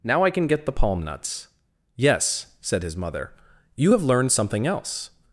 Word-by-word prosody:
"Now 180 - +3
I 190 - +5
can 175 -3 0
get 150 0 0
the 135 - -1
palm 100 -9 -2
nuts!" 75 -1 -7 0.5
"Yes," - - +2
said - - -2
his 85 -2 -7
mother. 85 -3 -7 0.4
"You 160 - +5
have 245 -7 +5
learned 130 -1 +3
something 105 -3 +1
else." - - -4
130 Hz, 180 wpm, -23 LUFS, 95-155 Hz, 0.5 s, I